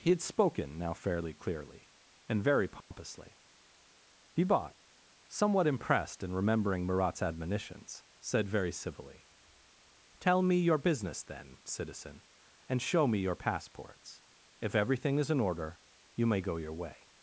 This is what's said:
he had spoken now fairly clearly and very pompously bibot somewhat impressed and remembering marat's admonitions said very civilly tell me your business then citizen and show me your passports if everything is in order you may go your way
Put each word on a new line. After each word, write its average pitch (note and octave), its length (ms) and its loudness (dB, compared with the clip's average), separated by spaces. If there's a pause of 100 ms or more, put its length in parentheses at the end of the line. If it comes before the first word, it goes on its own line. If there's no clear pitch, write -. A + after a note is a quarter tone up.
he - 80 2
had F3 120 4
spoken E2 580 0
now E2+ 140 -2
fairly E2+ 380 -2
clearly - 600 -8 (340)
and G#2+ 160 0
very B2 240 4
pompously - 720 -16 (960)
bibot E3 400 2 (540)
somewhat G3+ 400 2
impressed B2 560 0
and F#2 100 -4
remembering G2 540 2
marat's F#2 340 2
admonitions E2 840 -6 (160)
said G#2+ 260 -2
very F#2 240 0
civilly - 560 -10 (920)
tell F#3 200 4
me F#3 160 4
your E3+ 200 4
business B2+ 440 0
then C#2 440 -14
citizen - 580 -10 (460)
and B2+ 120 0
show D#3 280 2
me G#2+ 100 2
your F#2 160 0
passports - 840 -8 (400)
if G#2+ 120 -2
everything B2+ 460 2
is C#3 100 0
in D3 120 2
order F2 400 -2 (340)
you A#2 100 2
may A2 140 4
go F#2 160 -2
your D#2 180 -6
way D#2+ 360 -10 (140)